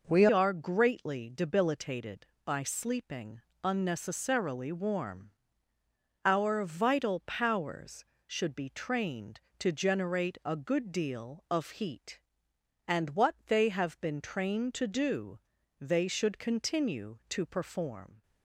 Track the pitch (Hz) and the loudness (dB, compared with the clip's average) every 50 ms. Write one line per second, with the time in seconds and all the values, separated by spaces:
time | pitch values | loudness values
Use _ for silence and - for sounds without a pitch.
0 | _ - 160 180 202 208 208 185 190 196 190 165 143 180 180 202 233 247 240 - | _ 4 6 8 8 8 8 8 6 4 2 -2 -4 -2 2 4 4 4 4 0
1 | _ 156 143 127 113 117 127 131 180 151 151 196 185 160 151 _ - - 135 120 | _ -6 -4 -4 -6 -10 -4 -4 -2 2 4 4 4 4 2 _ -4 -6 -6 -6
2 | 117 110 98 - - _ _ _ _ - 143 139 135 - - - - 233 247 247 | -6 -8 -10 -10 -16 _ _ _ _ -4 -2 -2 -2 -4 -6 -4 -2 -2 -4 -4
3 | - _ 143 127 107 107 110 117 _ _ _ _ - 185 190 196 190 180 170 - | -4 _ -10 -10 -10 -10 -14 -16 _ _ _ _ -2 0 0 2 2 0 0 -2
4 | - - 175 - - - 262 247 196 151 127 123 127 143 175 170 196 214 208 180 | -4 -6 -6 -4 -2 0 0 0 0 -2 -4 -4 -4 -6 -4 -2 -2 -2 -2 -2
5 | 131 104 92 92 101 104 _ _ _ _ _ _ _ _ _ _ _ _ _ _ | -4 -6 -8 -10 -14 -20 _ _ _ _ _ _ _ _ _ _ _ _ _ _
6 | _ _ _ _ _ 190 190 202 208 214 214 214 202 170 156 170 220 247 277 285 | _ _ _ _ _ 4 4 4 4 2 0 -2 -2 -4 -2 0 2 2 4 2
7 | 254 214 190 165 _ - - - 240 233 226 196 156 131 - - - - - - | 2 0 0 -2 _ -6 -4 0 2 2 2 0 0 -4 -8 -10 -12 -16 -16 -18
8 | - _ _ _ _ _ - - 185 160 131 - 139 135 _ - - - 254 240 | -20 _ _ _ _ _ -4 -2 -2 -2 -2 -6 -8 -8 _ -10 -4 -2 0 0
9 | 220 170 131 113 104 107 113 - _ _ _ _ - 190 156 - 190 190 190 196 | 0 -2 -4 -6 -10 -12 -14 -18 _ _ _ _ -2 -2 0 2 2 2 2 2
10 | 185 175 180 180 180 180 180 - _ - 160 156 131 - 269 294 247 196 165 190 | 0 0 0 0 0 -2 -4 -6 _ -4 -4 -4 -2 0 -2 -2 -2 -2 -2 -2
11 | 160 139 127 117 117 123 143 170 _ _ 175 165 156 - - - 220 170 120 - | -2 -2 -4 -6 -8 -10 -14 -16 _ _ 0 0 0 -2 -8 -6 -6 -6 -6 -10
12 | _ - - _ _ _ _ _ _ _ _ _ _ _ _ _ _ - 175 170 | _ -20 -20 _ _ _ _ _ _ _ _ _ _ _ _ _ _ 0 0 0
13 | 165 143 143 185 233 311 - _ _ - 220 220 220 226 185 196 180 165 - _ | 0 0 2 4 4 4 2 _ _ 2 4 4 4 2 2 0 -2 -2 -2 _
14 | - 160 147 147 - - - 196 190 190 202 220 240 254 - - 254 214 185 247 | -4 -4 -4 -4 -8 -6 -4 -2 -2 0 0 -2 -2 -2 -2 -2 -4 -2 0 0
15 | 285 285 208 123 104 101 - - _ _ _ _ _ _ _ _ 139 135 175 170 | 0 0 0 -2 -4 -10 -14 -18 _ _ _ _ _ _ _ _ -2 0 2 2
16 | 175 185 - - - 214 196 _ - 240 233 226 - - - 311 294 226 147 113 | 2 0 0 0 0 0 0 _ -4 -2 -2 -2 -2 -2 0 0 0 0 -2 -4
17 | 101 107 110 - _ _ - - 175 - - 185 160 - - 185 170 139 113 95 | -6 -10 -12 -14 _ _ -4 -4 -4 -2 -2 -4 -4 -4 -4 -4 -4 -4 -6 -10
18 | - - 101 107 _ _ _ _ | -14 -16 -20 -20 _ _ _ _